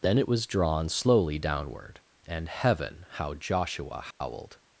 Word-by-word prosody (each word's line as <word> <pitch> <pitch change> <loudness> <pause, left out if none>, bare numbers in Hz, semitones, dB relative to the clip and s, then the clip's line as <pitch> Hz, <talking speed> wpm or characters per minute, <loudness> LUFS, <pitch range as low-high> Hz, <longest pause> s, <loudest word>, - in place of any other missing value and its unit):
Then - - +4
it 135 - +4
was 120 -1 +2
drawn 80 -6 +1
slowly 95 -12 +5
downward, 75 -1 -5 0.3
and 80 0 -6
heaven! 80 - 0
how 75 0 -5
Joshua 90 +4 -3
howled. - - -10
80 Hz, 140 wpm, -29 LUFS, 75-100 Hz, 0.3 s, slowly